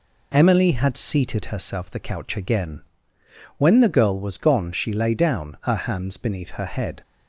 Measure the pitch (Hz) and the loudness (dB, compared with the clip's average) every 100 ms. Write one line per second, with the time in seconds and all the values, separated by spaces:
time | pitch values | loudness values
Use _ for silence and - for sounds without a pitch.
0 | _ _ _ 139 175 180 185 120 139 - | _ _ _ 4 6 6 4 2 0 0
1 | - 147 127 110 - 98 - 95 87 117 | 0 0 0 -4 -4 -6 -4 -6 -8 -10
2 | - 90 - 110 95 110 85 73 - _ | -6 -8 -6 -8 -2 -2 -2 -10 -16 _
3 | _ _ _ - - _ 147 233 233 139 | _ _ _ -20 -20 _ 4 6 4 4
4 | 107 98 101 - 156 123 87 - - 104 | 2 0 -6 0 2 2 0 -6 -4 -2
5 | 113 113 165 110 76 73 - 110 - 95 | -2 2 0 0 -6 -8 -4 -2 -2 -4
6 | 92 - 117 95 87 - 95 - 110 - | -4 -6 -6 -6 -8 -8 -6 -4 -6 -8
7 | _ _ | _ _